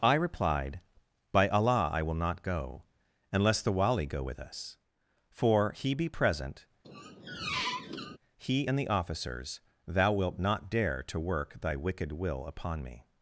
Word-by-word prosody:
I 130 +4 +8
replied," 80 - 0 0.5
By 95 0 +7
Allah 115 +4 +4
I 80 - +1
will 80 +1 -2
not 85 +2 -2
go, 85 -9 -5 0.5
unless 105 +3 +4
the 110 - +1
Wali 100 +1 +3
go 70 0 -5
with 65 -1 -7
us; - - -10 0.5
for, 105 -3 +4
he 135 0 -1
be 165 +3 -1
present, - - 0 1.7
he 135 +1 0
and 130 +2 +1
the 140 - -1
officers, 80 -9 -3 0.3
thou 95 +4 +4
wilt 95 -2 0
not 100 +1 0
dare 105 - +1
to 80 - -5
work 80 -3 -3
thy 75 -2 -2
wicked 90 +1 -4
will 75 -4 -4
upon 80 -5 -7
me." 60 0 -15
95 Hz, 150 wpm, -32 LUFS, 80-110 Hz, 1.7 s, I